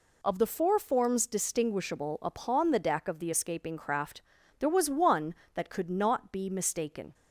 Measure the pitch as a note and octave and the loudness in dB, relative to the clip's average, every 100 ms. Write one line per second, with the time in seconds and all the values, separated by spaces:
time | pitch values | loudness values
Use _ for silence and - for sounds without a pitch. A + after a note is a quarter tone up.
0 | _ _ - F#3+ A3+ - E4+ - - B3+ | _ _ -2 2 0 2 2 2 2 2
1 | A#3+ B3 - G3+ - - A#3 G3 - D#3 | 2 2 0 -2 -2 0 0 -2 -4 -6
2 | D3 D3+ E3+ - - C4 E4 A#3+ D#3+ D3+ | -6 -4 -6 -6 0 2 4 2 2 0
3 | - D#3+ E3 D#3+ - E3 E3 D#3+ - C#3+ | -2 -6 -2 -2 -2 -6 -6 -8 -4 -4
4 | D3 - _ _ _ _ C#4+ F#4 D4 C#4 | -4 -12 _ _ _ _ 2 2 2 4
5 | F4 F3 D#3 - _ - E3+ - E3+ F#3 | 4 4 0 -8 _ -6 -6 -4 -2 0
6 | G#3 B3 - F#3+ F#3+ F#3+ F3 - D#3 - | 2 0 -2 -6 -4 -2 -2 -2 -6 -8
7 | E2+ - _ | -14 -18 _